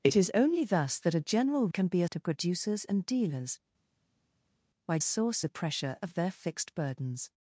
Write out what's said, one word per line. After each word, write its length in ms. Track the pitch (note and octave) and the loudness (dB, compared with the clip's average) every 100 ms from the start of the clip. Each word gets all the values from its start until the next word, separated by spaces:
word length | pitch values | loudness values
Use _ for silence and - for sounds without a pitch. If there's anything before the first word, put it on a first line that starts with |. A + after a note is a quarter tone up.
It 120 | - | 6
is 160 | G3+ F#3 | 6 4
only 300 | G#3+ C#4+ E4+ | 4 2 2
thus 340 | B3+ F3+ C#3 - | 2 0 0 0
that 180 | F3 | 0
a 60 | E3 | 0
general 480 | D3+ G#3+ C4 C#4+ G#3+ | 0 0 2 2 0
can 160 | F3+ F#3 | 0 0
be 160 | F3+ | 2
a 60 | F3 | 0
to 100 | E3+ | -2
producers 640 | - D3+ E3+ F3+ G#3+ G#3 | -4 -2 -2 -2 -2 -4
and 220 | - G3+ F3+ | -2 -2 0
dealers, 540 | B3+ G3+ C3+ B2+ - _ _ _ _ _ _ _ _ _ _ _ _ - | -2 0 -2 -6 -10 _ _ _ _ _ _ _ _ _ _ _ _ -2
by 100 | D#3+ | 0
source 440 | - - A3+ A3+ | 0 0 0 0
the 80 | D3+ | -4
pressure 480 | - E3 - C#3 C3 | -4 -4 -2 -4 -6
of 140 | F3+ | -6
their 160 | E3+ F3+ | -2 -2
fixed 420 | - E3+ - - | -2 -6 -6 -8
burdens. 580 | - C#3 C3 C3 B2 - _ | -4 -4 -2 -4 -6 -10 _